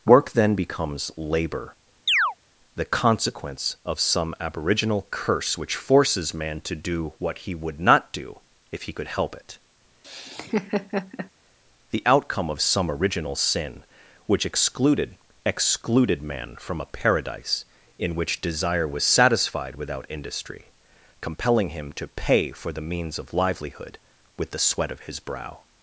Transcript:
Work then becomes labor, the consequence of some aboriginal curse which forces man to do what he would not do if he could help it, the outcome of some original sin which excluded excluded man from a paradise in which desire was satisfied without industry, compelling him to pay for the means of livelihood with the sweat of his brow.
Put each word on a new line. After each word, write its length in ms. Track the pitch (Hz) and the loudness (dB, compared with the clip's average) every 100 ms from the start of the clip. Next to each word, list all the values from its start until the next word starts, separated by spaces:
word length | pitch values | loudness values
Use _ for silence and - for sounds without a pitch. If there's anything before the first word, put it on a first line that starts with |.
Work 260 | - 127 - | 10 8 8
then 240 | 123 107 | 2 4
becomes 580 | 101 87 - 78 73 - - | 2 -2 -4 -4 -4 -8 -8
labor, 580 | 76 80 82 69 58 - _ _ - - 855 - _ _ _ - | 0 0 0 -4 -8 -16 _ _ 0 0 0 -4 _ _ _ -6
the 100 | - | -4
consequence 880 | - 117 110 - - 73 67 - - | 2 4 4 0 -4 -10 -6 -8 -6
of 160 | - 80 | -6 -2
some 340 | - 92 82 - | 0 0 0 -4
aboriginal 680 | 82 78 78 110 113 104 - | -6 -2 0 2 2 0 -2
curse 480 | - - 87 - - | -4 0 0 0 -4
which 180 | 76 - | -4 -8
forces 580 | - 135 135 98 80 | 6 6 6 0 -4
man 280 | 82 78 78 | -4 -6 -6
to 140 | - 80 | -6 -6
do 360 | 87 85 80 - | -2 -2 -4 -4
what 220 | 85 - | -6 -4
he 140 | - | -8
would 280 | 85 80 73 | -6 -6 0
not 320 | 92 147 - | 4 4 2
do 260 | - 62 - _ _ _ | -10 -10 -14 _ _ _
if 120 | 90 | -10
he 100 | - | -8
could 140 | - 78 | -8 -4
help 280 | - 80 - | -2 -2 -4
it, 220 | - - _ _ _ _ - - - - - 214 190 202 196 202 190 - 185 _ _ _ _ _ _ | -18 -20 _ _ _ _ -18 -18 -14 -14 -4 -4 0 -4 -2 -6 -6 -12 -14 _ _ _ _ _ _
the 120 | 113 | 0
outcome 460 | - 139 - - 82 | 4 4 4 -4 -2
of 100 | 76 | 0
some 300 | - 101 87 | 0 2 0
original 440 | 71 95 92 73 | 2 0 0 -4
sin 500 | 69 - 87 73 60 - - - - - | -2 -2 -2 -4 -10 -18 -20 -20 -14 0
which 180 | 95 | 2
excluded 720 | 104 - - - 139 117 71 - _ _ - | 2 0 0 2 2 4 0 -8 _ _ -2
excluded 760 | - - - - 120 117 82 | 0 0 0 4 4 4 2
man 360 | 76 67 60 - | -2 -8 -10 -14
from 200 | - 82 | -8 -6
a 100 | - | -6
paradise 760 | - 113 85 64 53 - - - _ _ - | 0 2 2 0 -10 -6 -6 -6 _ _ -4
in 180 | 90 | -2
which 280 | 82 85 - | 0 -2 -2
desire 440 | 87 80 87 87 78 | -4 -2 0 0 0
was 160 | 71 | -2
satisfied 760 | - - 123 117 - 76 67 69 | 2 6 6 6 0 -4 -8 -8
without 280 | 71 69 69 | -8 -8 -8
industry, 580 | 78 69 - - 50 - _ _ _ _ _ | -10 -8 -10 -12 -16 -18 _ _ _ _ _
compelling 480 | - 80 123 117 90 | -8 -2 2 4 2
him 200 | 80 73 | -4 -8
to 140 | - 80 | -8 -8
pay 440 | - - 120 78 | -4 2 2 2
for 200 | - 90 | -6 -6
the 120 | 78 | -4
means 360 | 78 87 82 78 | -4 -4 -4 -6
of 140 | 73 | -4
livelihood 640 | 85 92 92 73 - - - _ _ _ - | 0 0 0 -6 -10 -14 -14 _ _ _ -8
with 140 | 80 | -6
the 80 | 80 | -2
sweat 320 | - - 76 | -2 0 -2
of 100 | 67 | -4
his 180 | - 67 | -10 -10
brow. 420 | - 67 57 - _ _ | -8 -8 -10 -14 _ _